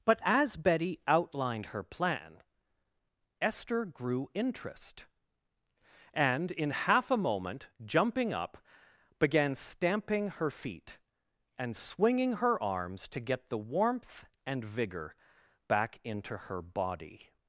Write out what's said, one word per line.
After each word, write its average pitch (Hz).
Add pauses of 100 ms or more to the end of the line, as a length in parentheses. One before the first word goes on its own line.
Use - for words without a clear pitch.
But 226
as 247
Betty 165
outlined 135
her 101
plan 131 (1000)
Esther 226
grew 127
interest - (1040)
and 143
in 147
half 214
a 262
moment 107 (140)
jumping 220
up - (600)
began 143
stamping 208
her 160
feet - (580)
and 120
swinging 247
her 233
arms 95
to -
get 127
the 117
warmth 190 (200)
and 131
vigor 95 (520)
back 107
into 104
her 92
body. 87 (180)